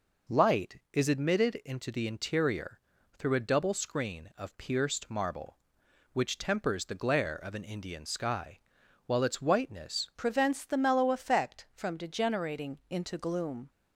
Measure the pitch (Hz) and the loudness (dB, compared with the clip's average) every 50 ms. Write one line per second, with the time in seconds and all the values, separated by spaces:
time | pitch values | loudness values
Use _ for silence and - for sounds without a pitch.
0 | _ _ _ _ _ - 113 135 165 - 143 104 90 - - - _ _ - 147 | _ _ _ _ _ 0 4 6 6 6 6 2 0 -6 -12 -20 _ _ 0 2
1 | 139 139 147 135 143 160 180 190 226 240 233 - _ - 131 127 - - 117 123 | 2 4 2 2 2 2 4 4 2 0 0 -6 _ -8 -8 -6 -6 -4 -2 -2
2 | 113 110 113 - - - - 160 160 143 107 82 - - - _ _ _ _ _ | -2 -2 -4 -6 -6 0 0 2 2 2 0 0 -4 -8 -14 _ _ _ _ _
3 | _ _ _ _ - 139 131 127 117 - 131 147 170 190 202 - - - - 151 | _ _ _ _ 0 2 2 2 2 2 2 2 4 2 -2 -2 -4 -4 -4 -4
4 | 127 107 90 80 80 98 - - 101 92 _ - - - 127 131 139 143 - - | -4 -4 -6 -10 -12 -16 -10 -10 -10 -10 _ -14 -4 -2 0 2 2 0 -2 -6
5 | - - 110 104 98 87 82 78 - - _ _ _ _ _ _ _ _ _ _ | -6 -4 -2 -2 0 -2 -2 -6 -12 -12 _ _ _ _ _ _ _ _ _ _
6 | _ _ _ 131 123 - - _ - - 202 214 - 135 101 90 - - 101 92 | _ _ _ 0 0 0 -2 _ -2 -2 -2 0 0 0 0 0 -4 -6 -6 -2
7 | - 120 143 151 110 80 76 - 85 98 101 107 98 107 107 107 95 92 87 76 | 0 2 2 2 2 0 -4 -6 -8 -8 -8 -8 -8 -8 -10 -8 -8 -8 -10 -8
8 | 76 - - - 113 117 120 98 - 80 90 _ _ _ _ _ _ _ _ _ | -6 -8 -6 -4 -2 -2 -2 -2 -6 -10 -16 _ _ _ _ _ _ _ _ _
9 | _ - 123 123 131 123 - - 135 143 180 233 262 - 110 87 78 - - - | _ 0 2 2 2 2 0 0 2 4 4 4 2 -4 -10 -12 -12 -6 -6 -6
10 | - - _ - - 233 220 269 269 277 277 - - _ 294 269 269 262 262 262 | -6 -6 _ -4 -4 0 2 4 2 2 2 -2 -4 _ 0 2 4 4 6 6
11 | 254 254 262 254 - - 254 196 131 - - - - _ _ - - 185 170 165 | 4 4 2 0 2 2 2 2 2 0 -6 -20 -20 _ _ -6 -6 -4 -4 -4
12 | 170 165 165 - 226 226 226 196 170 156 151 143 147 139 139 - _ _ 185 175 | -8 -8 -2 0 0 0 0 0 -2 -4 -4 -4 -6 -6 -8 -10 _ _ -4 -4
13 | 175 - - 165 - 170 170 180 170 156 131 120 127 - _ _ _ _ _ | -2 -2 -6 -4 -2 0 0 0 0 -2 -4 -6 -10 -12 _ _ _ _ _